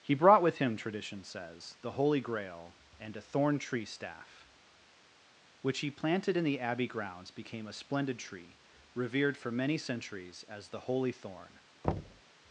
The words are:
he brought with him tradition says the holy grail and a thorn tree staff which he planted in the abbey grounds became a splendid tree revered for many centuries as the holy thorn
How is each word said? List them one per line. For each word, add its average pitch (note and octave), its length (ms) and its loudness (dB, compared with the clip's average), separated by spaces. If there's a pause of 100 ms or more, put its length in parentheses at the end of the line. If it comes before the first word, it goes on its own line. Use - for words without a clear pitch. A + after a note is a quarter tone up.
he C#3+ 120 4
brought F#3 260 10
with E3+ 160 4
him B2 180 2
tradition G2+ 480 -8
says F2 580 -12
the A#2+ 100 -6
holy C#3+ 280 2
grail F#2 560 -6 (240)
and G#2+ 160 -12
a G#2 60 -8
thorn C#3+ 380 2
tree A#2 260 -4
staff - 600 -14 (1120)
which C3+ 200 0
he D3 100 -4
planted F3+ 440 0
in F3 80 2
the C#3 160 2
abbey A#2+ 280 0
grounds F#2+ 420 -8
became A2 380 -10
a G#2 60 -12
splendid C#3 440 -2
tree F2 400 -14 (380)
revered C3+ 420 0
for - 140 -4
many C3+ 260 0
centuries G#2 720 -8
as G#2 220 -14
the G#2 120 -8
holy B2+ 300 0
thorn F#2 480 -14 (920)